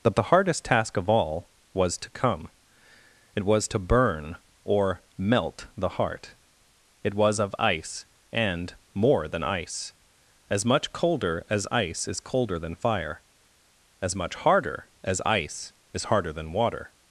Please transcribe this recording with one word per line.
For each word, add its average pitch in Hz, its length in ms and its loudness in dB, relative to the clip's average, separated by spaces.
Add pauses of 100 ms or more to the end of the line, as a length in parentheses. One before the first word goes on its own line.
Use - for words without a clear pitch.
But 107 120 4
the 107 140 2
hardest 180 340 4
task 113 340 2
of 92 120 0
all 87 400 2 (240)
was 92 240 2
to - 140 -12
come. 113 380 -2 (840)
It 101 100 -2
was 107 240 4
to 113 100 -2
burn 90 580 2 (260)
or 98 380 2 (160)
melt 95 500 0 (100)
the 92 120 -2
heart. - 460 -4 (680)
It 101 100 0
was 104 260 4
of 101 200 -2
ice, 98 460 -2 (260)
and 92 420 -2 (200)
more 101 340 2
than 82 160 -4
ice: 82 500 -6 (560)
as 101 160 0
much 131 260 2
colder 107 600 0
as 104 200 -2
ice 95 360 -2
is 101 120 -6
colder 113 380 -2
than 82 160 -6
fire, 85 480 -2 (800)
as 92 140 -2
much 87 180 -4
harder 151 560 0 (140)
as 95 200 -2
ice 92 480 -2 (220)
is - 120 -6
harder 87 280 2
than 80 180 -8
water. 107 400 -2 (200)